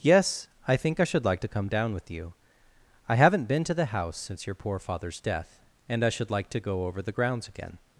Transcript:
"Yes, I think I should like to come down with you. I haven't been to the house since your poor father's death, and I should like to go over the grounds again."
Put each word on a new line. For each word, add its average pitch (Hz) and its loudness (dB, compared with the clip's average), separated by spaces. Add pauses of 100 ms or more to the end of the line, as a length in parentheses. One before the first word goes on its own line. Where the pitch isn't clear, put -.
"Yes, 180 4 (200)
I 131 4
think 156 0
I 185 4
should 156 0
like 92 2
to - -4
come 101 -4
down 110 0
with 92 -8
you. 85 -10 (720)
I 117 2
haven't 151 6
been 151 2
to 175 -2
the 160 0
house 92 -4
since - -10
your 101 -6
poor 98 -4
father's 87 -6
death, 82 -6 (320)
and 117 0
I 113 4
should 113 -4
like 101 -2
to 117 -4
go 95 -2
over 90 -6
the 98 -6
grounds 123 -2
again." 90 -14 (220)